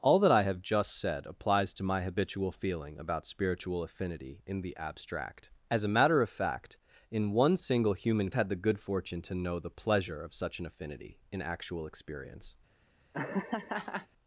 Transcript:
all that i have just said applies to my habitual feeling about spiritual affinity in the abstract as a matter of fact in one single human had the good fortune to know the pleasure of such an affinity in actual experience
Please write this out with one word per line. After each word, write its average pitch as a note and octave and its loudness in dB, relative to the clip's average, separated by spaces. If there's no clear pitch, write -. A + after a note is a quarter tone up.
all C#3+ 8
that G3 8
i A2 8
have F#2+ 0
just - 0
said D#2 -2
applies G2+ 2
to F#2+ -6
my F#2+ 0
habitual F#2+ -2
feeling D#2+ -4
about E2 -4
spiritual F2+ -2
affinity D#2+ -6
in G2 -4
the F2+ -8
abstract D#2 -8
as A2+ 2
a G#2 0
matter C#3 6
of G#2+ 0
fact - -4
in G#2+ 0
one C#3 6
single A#2+ 2
human G#2+ 2
had G#2+ 2
the G2 -2
good G#2 2
fortune F#2 -4
to - -6
know F2 -2
the E2+ -8
pleasure F2 0
of E2 -14
such - -6
an F2 -6
affinity D2 -12
in F#2+ -6
actual E2 -6
experience - -12